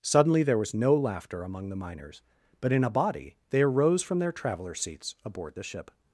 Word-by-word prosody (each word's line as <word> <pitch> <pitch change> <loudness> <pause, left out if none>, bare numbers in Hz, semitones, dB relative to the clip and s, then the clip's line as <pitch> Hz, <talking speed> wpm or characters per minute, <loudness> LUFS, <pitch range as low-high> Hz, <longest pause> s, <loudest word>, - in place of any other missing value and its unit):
Suddenly 160 +2 +5
there 130 -6 +3
was 105 -1 -2
no 125 +7 +4
laughter 100 - -4
among 95 +1 -9
the 95 - -9
miners. 85 -7 -12 0.4
But 130 - -1
in 130 0 +4
a 125 - +1
body - - -2
they 135 - +3
arose 145 +6 +4
from 180 -1 -2
their 175 -1 0
traveler 90 - -6
seats - - -6
aboard - - -11
the - - -11
ship. - - -10
130 Hz, 205 wpm, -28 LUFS, 95-150 Hz, 0.4 s, Suddenly